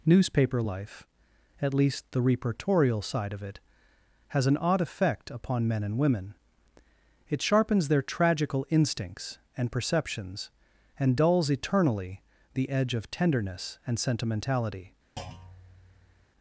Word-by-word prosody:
Newspaper 145 -8 +5
life 100 -1 -7 0.5
at 140 -1 -1
least 140 -1 +2
the 130 - 0
reportorial 125 - +2
side 100 0 -4
of 100 - -10
it 100 -1 -11 0.7
has 140 -2 +1
an 140 +1 +5
odd 175 +4 +2
effect 175 +1 -1
upon 120 -1 -3
men 110 -2 -1
and 105 +3 -4
women; 110 -9 0 0.9
it 150 - -3
sharpens 210 -6 +3
their 145 -3 +4
tragical 150 -4 +1
instincts 140 - 0 0.2
and 120 -1 -1
perceptions 110 - -3 0.5
and 130 -2 +2
dulls 165 0 +4
eternally 120 - 0 0.3
the 130 +1 -2
edge 135 -2 0
of 110 -4 -5
tenderness 115 - -2
and 120 -4 -2
sentimentality. 115 -4 -2
130 Hz, 120 wpm, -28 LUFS, 110-150 Hz, 0.9 s, Newspaper